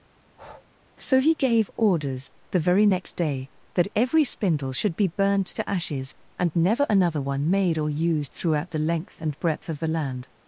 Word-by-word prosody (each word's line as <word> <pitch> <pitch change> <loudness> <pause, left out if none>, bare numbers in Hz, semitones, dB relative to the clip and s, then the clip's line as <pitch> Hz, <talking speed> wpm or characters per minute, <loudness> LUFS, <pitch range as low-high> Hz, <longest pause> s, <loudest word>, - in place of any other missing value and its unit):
So 260 -1 +4
he 320 +4 +4
gave 230 -7 +1
orders 150 - 0 0.2
the 180 - +2
very 180 +5 +3
next 190 -3 +2
day 140 -6 -3 0.2
that 175 +1 +3
every 255 +8 +3
spindle 155 - 0
should 165 +6 0
be 205 - +3
burned 195 +1 +1
to - - -4
ashes 145 -8 -2 0.2
and 175 -3 -1
never 220 - +3
another 175 -8 +2
one 140 +3 -2
made 180 -4 +2
or 150 0 -1
used 150 -1 -1
throughout 160 0 -1
the 155 - -3
length 165 +2 -3
and 155 -2 -3
breadth 165 +1 -2
of 155 -3 -4
the 160 - -2
land. 135 -6 -3
170 Hz, 180 wpm, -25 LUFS, 150-195 Hz, 0.2 s, So